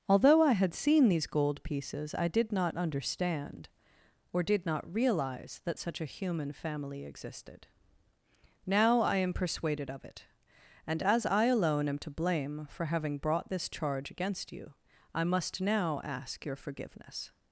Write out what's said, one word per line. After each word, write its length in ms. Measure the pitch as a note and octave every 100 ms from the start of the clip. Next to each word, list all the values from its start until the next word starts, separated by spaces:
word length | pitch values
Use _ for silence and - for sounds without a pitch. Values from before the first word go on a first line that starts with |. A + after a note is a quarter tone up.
| -
Although 340 | G3 C4 D#4+
I 120 | D#4
had 200 | G3+ F#3
seen 360 | - C#4+ D#4 A#3+
these 180 | E3+ -
gold 360 | D3+ C#3+ C#3+
pieces 520 | - C#3+ - C#3+ D3+
I 140 | - E3+
did 240 | A3 A3
not 240 | G3 F3+ -
understand, 920 | E3+ C#3 - - F3+ D#3 C#3+ - D#3 _ _ _ _ _ _
or 100 | F3+
did 240 | E3+ G#3 E3+
not 280 | D#3 -
realize, 680 | F#3+ B3+ F3+ C3+ B2+ - -
that 160 | - -
such 220 | F3 -
a 80 | D#3
human 440 | - F#3 E3 C#3+
family 520 | D3 D#3+ D3+ C#3+ C#3
existed: 640 | C#3+ C#3+ - - - - - _ _ _ _ _ _ _ _ _
now 360 | - G3+ A3+ A#3+
I 160 | F3 G3
am 180 | F3+
persuaded 560 | F3 F3 - D#3+ D3 C#3
of 140 | C3+
it, 220 | - - - _ _ _ - - -
and 160 | D#3+
as 240 | F#3+ A#3 -
I 200 | G3+ A#3+
alone 420 | B3 E3 D3 D3
am 100 | C#3+
to 140 | -
blame 560 | C#3+ E3+ E3+ C#3 D3 D3+
for 140 | - D#3+
having 320 | E3 D3+ C#3+
brought 300 | D#3 E3 -
this 200 | F#3 -
charge 440 | - D3+ C3+ C#3+
against 400 | - F#3+ G3 -
you, 220 | - - - _ _ _ D#3+
I 80 |
must 360 | E3+ F3+ - -
now 400 | F#3+ G#3+ F3 D3
ask 420 | - C3 C3 - D#3
your 80 |
forgiveness. 760 | C3+ - C#3 A2 - - - - _ _